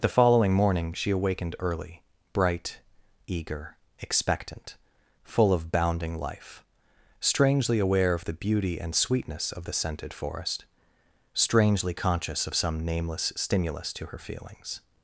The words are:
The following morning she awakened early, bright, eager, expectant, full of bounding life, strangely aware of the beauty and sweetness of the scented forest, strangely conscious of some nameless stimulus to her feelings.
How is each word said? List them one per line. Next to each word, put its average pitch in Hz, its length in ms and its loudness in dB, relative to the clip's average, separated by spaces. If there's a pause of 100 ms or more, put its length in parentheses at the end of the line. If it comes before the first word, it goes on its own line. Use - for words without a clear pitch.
The 104 80 0
following 120 420 6
morning 95 420 2
she - 180 -4
awakened 92 480 -2
early, 82 420 -6 (320)
bright, 90 460 0 (480)
eager, 78 480 -6 (240)
expectant, - 760 -2 (480)
full 101 300 4
of 82 180 -2
bounding 85 460 0
life, - 460 -10 (560)
strangely 135 580 2
aware 95 380 4
of 85 100 -8
the - 80 -4
beauty 98 480 -2
and 82 140 -6
sweetness - 560 -2
of 85 160 -10
the 87 80 -6
scented 78 400 -6
forest, - 500 -6 (720)
strangely 104 580 4
conscious 85 540 0
of - 100 -6
some 82 240 0
nameless 82 560 -2
stimulus 85 560 -2
to - 140 -8
her 85 120 -12
feelings. - 600 -12 (240)